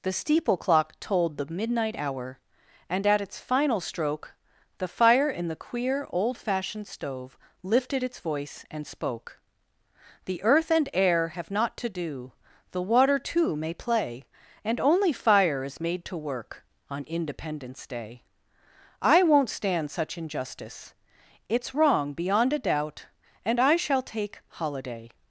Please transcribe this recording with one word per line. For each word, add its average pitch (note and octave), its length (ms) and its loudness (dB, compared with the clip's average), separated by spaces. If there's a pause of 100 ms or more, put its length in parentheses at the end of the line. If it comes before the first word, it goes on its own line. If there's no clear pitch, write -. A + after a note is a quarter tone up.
The F#3 80 -2
steeple D4+ 460 2
clock D#3 420 4
tolled E3+ 380 0
the D3 140 -4
midnight A3 440 -2
hour, C3 440 -6 (500)
and F#3+ 160 -2
at G#3 160 4
its - 180 -10
final C4 400 0
stroke, D3+ 540 -4 (460)
The F#3 80 -4
fire B3 420 4
in F3 180 -4
the D#3+ 80 -4
queer B3+ 540 -4
old A3+ 300 -2
fashioned G3+ 480 -4
stove C3 500 -8 (240)
lifted B3+ 400 0
its B3+ 180 -6
voice D3 520 -4
and D3+ 160 -6
spoke; - 520 -6 (840)
"The F#3 160 -4
earth D4 300 2
and D#4+ 200 2
air E3+ 460 0
have F3 140 -8
naught G#3+ 260 -2
to A#3+ 120 -6
do, D#3 420 -6 (400)
the F#3 100 -2
water, C4 380 4
too, C#4 360 0
may D#3+ 200 -4
play, D3+ 500 -2 (380)
And A3+ 160 -2
only E4+ 340 4
fire F#3 500 4
is C3+ 160 -8
made E3+ 260 -2
to F#3 120 -6
work C#3+ 460 -6 (260)
on C#3+ 140 -6
Independence D3+ 840 -6
Day. A#2 380 -10 (800)
"I D4 180 6
won't D4 300 6
stand F3 400 -2
such - 260 -4
injustice! C#3+ 760 -8 (520)
It's A#3+ 280 -2
wrong, G3 380 2
beyond G3+ 400 2
a D4 60 0
doubt, D3+ 460 -2 (400)
And A#3+ 140 0
I C4+ 160 4
shall C#4 260 0
take G#3+ 460 -8
holiday. C3 640 -6 (200)